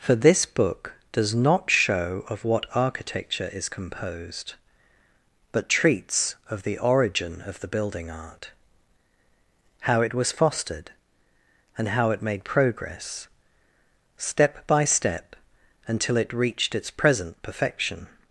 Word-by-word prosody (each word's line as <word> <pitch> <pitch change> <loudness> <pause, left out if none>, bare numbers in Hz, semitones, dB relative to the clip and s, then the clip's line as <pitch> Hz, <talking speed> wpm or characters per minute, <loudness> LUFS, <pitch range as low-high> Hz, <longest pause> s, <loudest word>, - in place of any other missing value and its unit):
For 130 - +4
this 155 +10 +7
book - - -2 0.2
does 110 0 0
not 155 +10 +3
show 95 -1 +3
of 110 -1 -8
what 115 -1 +1
architecture 125 +1 -2
is - - -5
composed, 85 -2 -9 1.0
but - - -2
treats - - +3
of 110 -3 -7
the 105 +1 -4
origin 105 -9 +1
of 100 - -11
the - - -9
building 105 -6 -5
art, 80 -1 -14 1.3
how 115 -2 +3
it 115 +1 0
was 125 0 +1
fostered, 160 -3 -1 0.9
and 110 -2 -3
how 115 +1 +2
it 110 - -3
made 105 -2 -4
progress, 130 -5 -1 0.9
step 150 -1 +1
by 150 -1 +4
step, 145 - +1 0.5
until 115 +2 -1
it 115 0 0
reached 120 -1 0
its - - -4
present 85 -2 +1
perfection. - - -4
110 Hz, 125 wpm, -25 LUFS, 95-125 Hz, 1.3 s, this